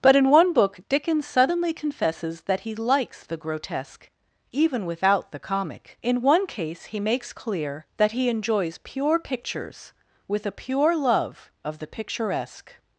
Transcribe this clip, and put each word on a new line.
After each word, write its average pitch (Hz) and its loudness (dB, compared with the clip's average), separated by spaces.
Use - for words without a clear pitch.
But 269 8
in 269 6
one 330 6
book 214 2
Dickens 294 0
suddenly 330 2
confesses 165 -4
that 185 -2
he 220 -8
likes 240 -2
the 165 -8
grotesque 156 -8
even 269 0
without 175 0
the 147 -10
comic. 196 -6
In 240 0
one 311 4
case 170 -6
he 214 -8
makes 214 -4
clear 156 -6
that 214 2
he 254 0
enjoys 214 -2
pure 302 0
pictures - -10
with 202 -4
a 202 -2
pure 294 0
love 202 0
of 151 -6
the 151 -10
picturesque. 190 -6